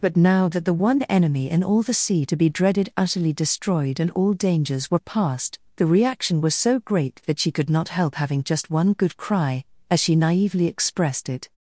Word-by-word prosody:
But 185 -3 0
now 185 +1 +5
that 175 0 -4
the 180 - +2
one 235 +11 +2
enemy 155 - +1
in 170 +5 +1
all 210 +4 +2
the 245 - -3
sea 185 -8 +1
to 170 - -2
be 165 0 +3
dreaded 190 +5 0
utterly 175 -4 0
destroyed 150 -2 -1
and 165 +1 0
all 190 +2 +1
dangers 150 -8 -1
were 175 - +2
past, 165 - -3 0.2
the 185 - +1
reaction 185 -2 +2
was 160 -1 +1
so 245 +2 +2
great 185 - -3
that 155 -2 -1
she 165 - 0
could 150 0 -3
not 160 +2 0
help 175 -5 -2
having 145 -2 -2
"just 155 +3 -3
one 165 +6 +2
good 185 -5 -2
cry," 145 -10 -2 0.2
as 175 -2 +3
she 160 +1 +3
naively 175 +2 +2
expressed 160 -5 -2
it. 130 -1 -8
170 Hz, 205 wpm, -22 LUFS, 155-190 Hz, 0.2 s, now